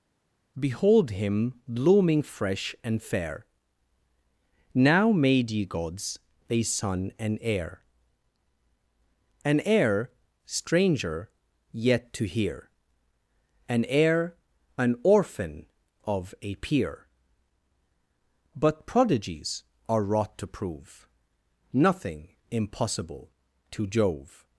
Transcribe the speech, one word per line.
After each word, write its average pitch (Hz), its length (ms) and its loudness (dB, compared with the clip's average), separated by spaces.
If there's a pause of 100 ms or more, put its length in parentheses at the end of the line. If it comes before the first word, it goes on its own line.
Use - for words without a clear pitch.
(580)
Behold 151 520 2
him 104 560 -2
blooming 156 560 4
fresh - 600 -6
and 113 200 -2
fair, 85 420 -6 (1300)
Now 165 380 4
made 135 400 4
ye 107 140 -2
gods 87 540 -8 (300)
a 117 140 0
son 95 560 -4
and 107 220 -4
heir; 101 400 -6 (1600)
An 147 180 2
heir: 131 500 2 (340)
stranger 120 880 0 (420)
yet 117 400 0
to 113 120 -4
hear, 92 460 -4 (960)
An 117 180 0
heir, 160 520 0 (400)
an 123 260 2
orphan 131 640 0 (380)
of 95 360 -4
a 101 140 -8
peer; 104 520 -4 (1500)
But 151 320 0
prodigies 127 760 0 (260)
are 110 140 2
wrought 104 340 -2
to 101 100 -10
prove 82 640 -10 (640)
Nothing 123 560 0 (220)
impossible 104 800 -6 (400)
to 107 160 -4
Jove. 95 580 -2 (140)